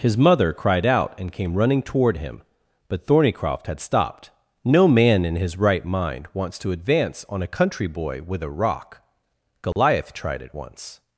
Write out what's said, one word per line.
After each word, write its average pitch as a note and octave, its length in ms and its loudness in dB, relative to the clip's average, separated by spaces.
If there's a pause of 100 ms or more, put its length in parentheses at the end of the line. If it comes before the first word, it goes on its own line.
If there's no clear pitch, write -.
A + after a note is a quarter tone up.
His A2 160 2
mother C3 340 4
cried F#2 360 0
out A#2+ 320 0
and F2+ 120 -8
came F2+ 280 -4
running B2+ 240 2
toward A#2+ 340 0
him, C2+ 240 -10 (480)
but F#2 160 -4
Thornycroft B2 640 2
had D#2 120 -6
stopped. - 520 -2 (340)
No E3 220 6
man A#2 360 6
in E2+ 120 -2
his F2 240 -4
right G2 260 2
mind E2 480 -4
wants F#2+ 240 -8
to G2 140 -6
advance F#2 580 -2
on G2 140 -4
a - 140 -10
country F3+ 280 -2
boy D#2 380 -6
with F2 180 -6
a D#2 80 -8
rock. E2+ 540 -6 (580)
Goliath G#2+ 500 0
tried C2+ 300 -8
it C2 160 -16
once. - 460 -16 (160)